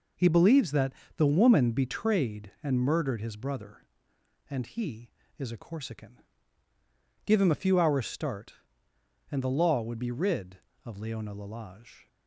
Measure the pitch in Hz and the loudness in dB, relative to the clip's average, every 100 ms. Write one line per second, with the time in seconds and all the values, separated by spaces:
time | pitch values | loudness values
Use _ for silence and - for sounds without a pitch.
0 | _ _ 180 165 180 277 175 143 135 - | _ _ 4 6 6 6 4 0 -2 -6
1 | - - 147 151 247 180 120 117 131 - | -20 0 2 6 6 6 4 0 -2 -2
2 | 220 208 120 107 104 _ 147 127 127 165 | -2 0 -2 -6 -12 _ -2 0 0 0
3 | 143 117 113 107 131 135 104 107 _ _ | 0 -4 -6 -6 -6 -6 -10 -20 _ _
4 | _ _ _ _ _ 135 117 - 196 110 | _ _ _ _ _ -8 -6 -6 -6 -8
5 | 120 _ _ - 123 117 - 160 - 123 | -16 _ _ -10 -8 -8 -10 -10 -10 -14
6 | 107 120 _ _ _ _ _ _ _ _ | -16 -20 _ _ _ _ _ _ _ _
7 | _ _ - 208 196 147 190 185 165 143 | _ _ 0 4 4 2 2 2 2 0
8 | - - 147 101 - _ _ _ _ _ | -4 -6 -6 -6 -12 _ _ _ _ _
9 | _ _ _ 139 127 135 175 131 113 117 | _ _ _ -4 -2 0 2 0 -2 -6
10 | 120 120 196 139 92 95 _ _ 123 98 | -6 -2 -2 -2 -6 -18 _ _ -14 -10
11 | 110 110 107 101 101 113 101 95 117 - | -6 -6 -6 -8 -10 -10 -12 -16 -20 -20
12 | _ _ | _ _